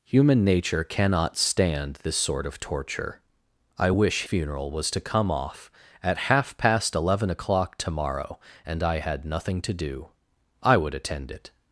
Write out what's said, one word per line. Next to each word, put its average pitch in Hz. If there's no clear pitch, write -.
Human 135
nature 90
cannot 98
stand 73
this 78
sort 67
of 71
torture. -
I 92
wish 98
funeral 71
was 78
to -
come 107
off -
at 90
half -
past 113
eleven 95
o'clock 92
tomorrow 71
and 80
I 82
had 76
nothing 82
to 110
do. 71
I 127
would 76
attend 71
it. -